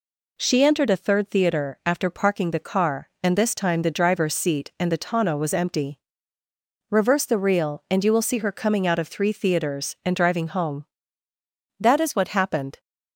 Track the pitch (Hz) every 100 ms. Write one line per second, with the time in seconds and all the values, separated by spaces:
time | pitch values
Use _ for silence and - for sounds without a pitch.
0 | _ _ _ _ - 247 285 311 262 190
1 | - 202 202 196 180 156 143 - - 175
2 | 185 - 202 - 175 160 - 202 165 135
3 | - _ 180 180 233 - 190 170 165 156
4 | 175 175 156 - 180 151 - _ 175 165
5 | - 226 202 147 151 170 180 160 139 147
6 | _ _ _ _ _ _ _ _ _ 214
7 | 214 285 - 214 196 185 151 147 _ 190
8 | 208 220 220 240 208 - 214 208 180 165
9 | 160 - 208 208 190 175 151 139 - -
10 | - 180 175 170 160 190 165 143 - _
11 | _ _ _ _ _ _ _ _ 226 294
12 | 320 - 185 202 190 151 135 - _ _
13 | _